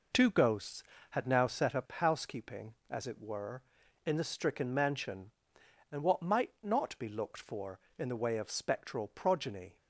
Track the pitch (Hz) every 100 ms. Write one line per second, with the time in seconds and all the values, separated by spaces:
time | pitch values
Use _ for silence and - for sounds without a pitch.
0 | _ - 254 175 123 107 - - - -
1 | - 143 120 127 127 - 135 131 - -
2 | 165 156 - 123 - 107 110 113 _ 123
3 | 123 110 107 104 104 127 _ _ _ _
4 | - 156 165 - 160 - 127 131 143 143
5 | - 95 95 _ _ - - _ _ 143
6 | 160 - 170 220 - _ 208 233 - -
7 | 113 107 104 - - 107 98 92 _ -
8 | 135 120 117 113 107 - - 131 - 127
9 | 104 - 185 180 127 98 92 _